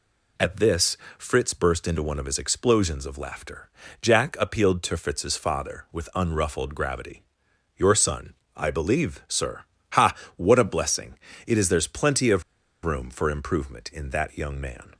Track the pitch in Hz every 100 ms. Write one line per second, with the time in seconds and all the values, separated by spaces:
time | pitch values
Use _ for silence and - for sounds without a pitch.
0 | _ _ _ - 95 - 107 87 - -
1 | - - - 123 - - 87 85 87 82
2 | 76 71 67 - 69 - 123 110 90 69
3 | 69 69 69 - - - - _ - -
4 | 110 110 131 - 107 110 98 90 - 87
5 | - 76 - - - 71 - - - 82
6 | 78 - 87 78 76 - 67 - 69 62
7 | 60 - _ _ _ _ _ _ 92 104
8 | - 64 67 _ _ - 76 73 80 175
9 | 85 71 _ - 67 - - _ _ -
10 | 113 - - - 87 123 101 82 71 -
11 | 55 - - - - 110 90 87 - -
12 | 147 135 127 98 - _ _ _ 82 71
13 | 62 - 78 73 - 82 67 58 - 80
14 | 69 76 76 - 73 69 67 58 -